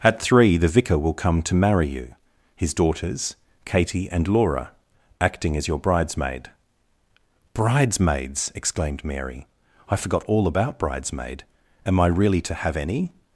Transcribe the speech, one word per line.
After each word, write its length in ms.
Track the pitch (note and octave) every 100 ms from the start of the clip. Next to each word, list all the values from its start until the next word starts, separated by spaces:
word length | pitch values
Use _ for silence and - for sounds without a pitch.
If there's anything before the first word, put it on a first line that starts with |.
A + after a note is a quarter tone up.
At 160 | A2 A2
three 380 | - B2 A2+ E2+
the 100 | E2+
Vicar 300 | A2 B2 D#2
will 160 | D#2+
come 300 | D#2 F2+ E2
to 100 | E2
marry 340 | F2+ G2+ G2 D2
you, 280 | C2 B1 - _ _ _
his 180 | _ E2
daughters, 640 | - E2 D#2 F2 C#2 - - _ _
Katie 440 | - F#2+ F2 F#2 F#2
and 180 | F2 E2+
Laura, 440 | A2 G2+ C2+ B1+ _ _ _ _ _
acting 360 | F2+ - E2+
as 120 | D2+ D2+
your 120 | D2+
bridesmaid.' 720 | F#2+ F2 D#2+ - C2+ B1+ - _ _ _ _ _ _ _ _ _ _
'Bridesmaids!' 960 | - A2 C3+ C3 G2 F2+ C#2+ C2 C#2 -
exclaimed 480 | - - - D2+ C#2+
Mary. 440 | D#2 C#2 C2 B1+ - _ _ _ -
'I 60 | G2+
forgot 260 | F#2+ F2+
all 220 | - G#2+ F#2
about 320 | F2+ B2 -
bridesmaid. 640 | D2 C2+ C2 C2+ B1 - - _ _ _
Am 140 | - F#2
I 80 | F2
really 340 | E2+ G#2 F#2
to 120 | -
have 200 | - E2
any?' 380 | D#2 D2+ B2+ F3+ _ _